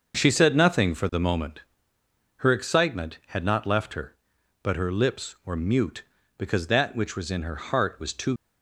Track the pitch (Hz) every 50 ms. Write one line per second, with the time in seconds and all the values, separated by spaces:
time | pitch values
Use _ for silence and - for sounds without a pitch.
0 | _ _ - - - 143 123 - 165 151 135 147 165 180 - - 101 90 80 -
1 | 98 92 - 85 87 87 87 87 78 71 - - - _ _ _ _ _ _ _
2 | _ _ _ _ _ _ _ _ - 131 127 117 - - - 165 170 160 123 92
3 | 82 80 - - _ _ - 95 85 98 107 110 - 101 101 107 - - - 87
4 | 73 - _ _ _ _ _ _ _ _ _ _ _ 101 92 85 92 90 92 101
5 | 123 131 - - - - - _ _ 95 87 82 82 92 120 131 107 76 - -
6 | - _ _ _ _ _ _ - 98 - - 95 82 85 113 127 143 - - 120
7 | 107 - - 98 90 78 92 87 80 85 78 76 - - - 131 107 - - -
8 | - - - - - 139 131 - _ _ _ _